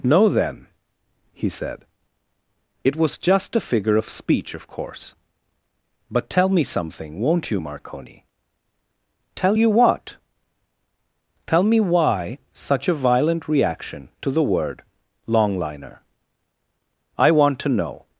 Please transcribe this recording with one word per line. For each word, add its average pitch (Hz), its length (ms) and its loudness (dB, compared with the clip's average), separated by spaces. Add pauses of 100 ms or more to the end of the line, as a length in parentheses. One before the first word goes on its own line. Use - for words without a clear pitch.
"No, 175 260 4
then," 82 380 -2 (640)
he - 180 -4
said. 65 360 -6 (960)
"It 135 120 2
was 160 220 0
just - 380 0
a 226 40 4
figure 107 380 0
of 107 120 0
speech, - 460 -2
of 80 140 -14
course. - 480 -10 (960)
But 117 200 -2
tell 190 200 2
me 180 140 2
something, 80 560 -6
won't 156 320 0
you, 98 80 0
Marconi?" 104 680 -10 (1080)
"Tell 202 220 0
you 226 160 4
what?" 208 460 2 (1300)
"Tell 170 160 2
me 220 180 4
why 143 580 0 (140)
such - 360 -2
a 175 60 2
violent 143 540 0
reaction 85 600 -2 (140)
to 139 80 -2
the 151 120 0
word 85 400 -2 (440)
'longliner.' 92 760 -2 (1160)
I 139 120 4
want 143 300 2
to - 80 -4
know." 92 380 -2 (140)